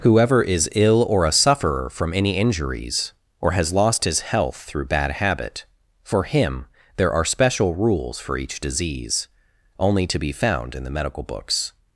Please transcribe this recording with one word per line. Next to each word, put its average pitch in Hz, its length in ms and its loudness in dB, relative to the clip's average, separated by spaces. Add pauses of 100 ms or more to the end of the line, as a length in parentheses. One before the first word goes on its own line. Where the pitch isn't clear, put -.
Whoever 120 400 6
is 87 320 0
ill 110 300 4
or 98 220 2
a 78 60 2
sufferer 73 600 2
from 82 200 -4
any 98 240 0
injuries, 73 760 -2 (260)
or 85 120 0
has 85 200 0
lost 104 320 2
his 82 180 -2
health 82 360 -2
through - 280 -6
bad 71 260 0
habit, 85 540 -4 (360)
for - 220 0
him 76 420 0 (320)
there 90 140 2
are 82 120 2
special 110 520 0
rules 85 420 0
for - 180 -6
each 67 240 -8
disease, 67 680 -4 (500)
only 95 300 2
to - 100 -4
be 73 140 -2
found 65 420 -2
in 65 120 -10
the 65 40 -8
medical 71 320 -4
books. - 520 -6 (220)